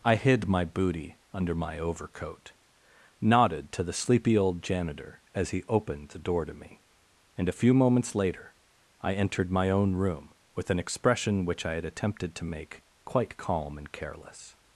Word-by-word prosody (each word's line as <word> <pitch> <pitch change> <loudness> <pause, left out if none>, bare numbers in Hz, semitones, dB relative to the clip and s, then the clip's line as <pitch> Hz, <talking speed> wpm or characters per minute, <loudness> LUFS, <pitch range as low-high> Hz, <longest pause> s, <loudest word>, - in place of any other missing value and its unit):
I 115 -1 +6
hid 130 +3 +4
my 90 -2 +2
booty 85 -2 -3
under 90 -3 -2
my 80 -1 -5
overcoat, 85 0 -8 0.7
nodded 115 +1 +5
to - - -2
the - - -6
sleepy 120 -2 +4
old 95 -4 +2
janitor 85 -6 -5
as - - -1
he 95 - -3
opened 90 -10 -1
the - - -14
door 85 -2 -1
to 75 0 -12
me, - - -20 0.6
and 90 - -1
a 90 - +1
few 125 +2 +5
moments 125 -2 +5
later 95 -4 -2 0.5
I 95 - -1
entered 95 -2 -1
my 95 0 +2
own 100 0 +3
room 90 -6 -3 0.2
with - - -3
an 90 - +1
expression 105 -1 +1
which 85 +1 -3
I 80 - -2
had 80 - -5
attempted 90 0 -4
to 85 - -7
make 80 -1 -10 0.2
quite - - -1
calm 75 -3 -4
and 75 0 -15
careless. - - -12
90 Hz, 175 wpm, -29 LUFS, 85-105 Hz, 0.7 s, I